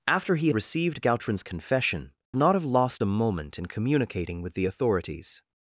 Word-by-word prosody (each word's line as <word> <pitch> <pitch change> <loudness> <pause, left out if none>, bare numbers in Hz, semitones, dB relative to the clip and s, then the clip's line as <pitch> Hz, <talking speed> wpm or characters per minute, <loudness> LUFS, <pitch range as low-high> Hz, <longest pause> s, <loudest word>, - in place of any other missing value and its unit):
After 185 0 +3
he 160 0 +2
received 150 +9 +1
Gautran's 120 -4 +1
confession 90 - -1 0.2
not 170 +8 +5
have 190 - -1
lost 125 -3 +2
a - - +2
moment 100 -7 -1
in 90 - -7
communicating 105 - -2
with 90 - -9
the 95 0 -1
authorities. 95 0 0
115 Hz, 160 wpm, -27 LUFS, 90-135 Hz, 0.2 s, not